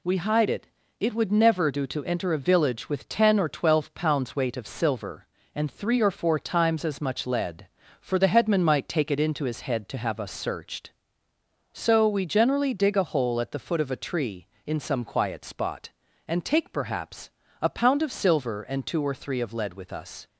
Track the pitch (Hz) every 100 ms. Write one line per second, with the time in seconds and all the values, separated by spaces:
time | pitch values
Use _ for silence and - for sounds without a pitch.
0 | 175 185 190 226 202 107 _ _ _ _
1 | 240 220 202 214 226 180 156 143 139 151
2 | 135 175 185 156 139 180 147 120 - 147
3 | - - 214 214 160 - 165 156 - -
4 | 170 143 127 - 127 123 110 - 160 123
5 | 101 78 _ _ _ - 151 - 208 247
6 | 208 - 170 156 - 175 165 160 160 143
7 | 143 127 123 120 92 82 92 _ - _
8 | - 185 180 220 214 196 170 147 - 160
9 | 147 139 156 147 135 117 - 117 104 123
10 | 113 107 101 - - 90 - - - _
11 | _ _ _ _ _ _ _ - - 220
12 | 220 202 175 208 240 285 277 202 202 196
13 | 175 151 123 120 120 139 - 165 135 131
14 | - 175 123 92 - _ - 156 - 131
15 | 117 123 101 85 - - 98 73 - _
16 | _ _ - 175 - 320 - 151 107 98
17 | 82 - - _ _ _ - - 247 285
18 | 302 - 190 156 123 104 104 135 - 160
19 | 143 131 - 127 117 113 104 92 92 82
20 | 85 - -